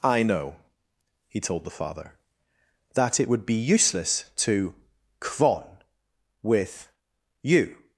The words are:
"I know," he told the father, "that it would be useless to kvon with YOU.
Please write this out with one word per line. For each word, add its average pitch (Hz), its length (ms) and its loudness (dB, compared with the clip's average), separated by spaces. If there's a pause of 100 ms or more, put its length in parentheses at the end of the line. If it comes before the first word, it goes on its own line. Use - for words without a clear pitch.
"I 120 200 4
know," 80 320 -2 (720)
he - 120 -6
told 87 240 -4
the - 140 -12
father, 78 400 -10 (800)
"that 123 240 2
it 135 100 0
would 113 180 0
be 117 280 0
useless - 540 0 (100)
to 98 400 0 (420)
kvon - 600 0 (640)
with 107 480 0 (540)
YOU. 139 400 0 (160)